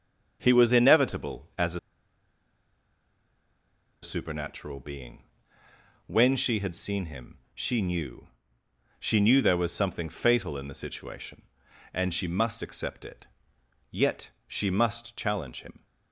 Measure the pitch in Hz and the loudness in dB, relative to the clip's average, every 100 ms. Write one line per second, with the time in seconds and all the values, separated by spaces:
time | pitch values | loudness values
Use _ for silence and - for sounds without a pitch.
0 | _ _ _ _ 123 123 120 120 123 151 | _ _ _ _ 4 6 6 6 6 6
1 | 127 95 73 62 71 - 85 87 _ _ | 4 -2 -6 -10 -12 -4 -2 -2 _ _
2 | _ _ _ _ _ _ _ _ _ _ | _ _ _ _ _ _ _ _ _ _
3 | _ _ _ _ _ _ _ _ _ _ | _ _ _ _ _ _ _ _ _ _
4 | - 87 78 76 73 - 78 69 73 71 | -4 -4 -4 -8 -8 -10 -12 -10 -10 -10
5 | 62 57 _ _ _ _ _ _ _ _ | -12 -16 _ _ _ _ _ _ _ _
6 | - 98 127 131 - 110 98 82 - 101 | -2 2 4 2 0 0 0 0 0 -2
7 | 85 69 60 - _ - - 120 92 87 | -4 -10 -14 -20 _ -8 -2 0 2 0
8 | 69 58 - _ _ _ _ _ _ _ | -2 -10 -20 _ _ _ _ _ _ _
9 | - 110 104 135 104 87 87 - 98 90 | 0 4 6 6 4 2 2 0 0 -2
10 | 80 - 120 120 92 69 69 67 73 - | -8 0 2 2 0 -6 -6 -6 -8 -10
11 | 64 52 - - _ _ _ - - - | -12 -12 -14 -18 _ _ _ -20 -10 -4
12 | 92 - 87 90 113 - - - 69 - | -2 -2 -2 -2 -2 -2 -6 -4 -6 -8
13 | - - - _ _ _ _ _ _ 92 | -16 -16 -20 _ _ _ _ _ _ 0
14 | 131 - - _ _ - 101 95 113 - | 0 -2 -14 _ _ -4 -2 0 0 -2
15 | - - 113 104 67 - - - _ _ | -10 -6 -4 -4 -6 -10 -14 -20 _ _
16 | _ | _